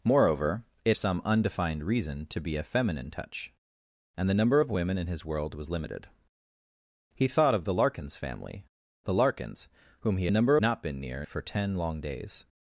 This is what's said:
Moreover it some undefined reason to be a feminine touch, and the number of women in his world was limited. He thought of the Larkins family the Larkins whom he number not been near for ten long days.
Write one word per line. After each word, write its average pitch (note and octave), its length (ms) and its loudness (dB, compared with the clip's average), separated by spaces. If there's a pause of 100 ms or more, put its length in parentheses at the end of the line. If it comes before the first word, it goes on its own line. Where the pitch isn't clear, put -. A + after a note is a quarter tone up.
Moreover F#2+ 600 4 (180)
it A2 140 4
some F#2+ 320 0
undefined F#2 580 2
reason D#2 440 -2
to - 160 -6
be D2+ 160 -2
a D2+ 60 -4
feminine E2 460 -2
touch, - 440 -12 (640)
and F#2 100 2
the F#2+ 60 4
number A#2+ 260 4
of C#3+ 100 2
women F#2 300 0
in E2+ 80 -2
his E2+ 180 -4
world D#2 300 -2
was D2+ 160 -8
limited. D2+ 380 -6 (1040)
He C3 140 0
thought D3 260 4
of F2 100 -2
the F#2+ 100 0
Larkins F#2 420 -2
family A#1 480 -8 (400)
the F#2+ 100 0
Larkins G#2 540 0 (320)
whom G2+ 160 2
he F#2 140 0
number A#2 320 4
not A2+ 200 0
been C#2 180 -6
near C2+ 260 -8
for D2 200 -8
ten G2+ 340 -2
long E2 240 -2
days. D2 460 -8 (180)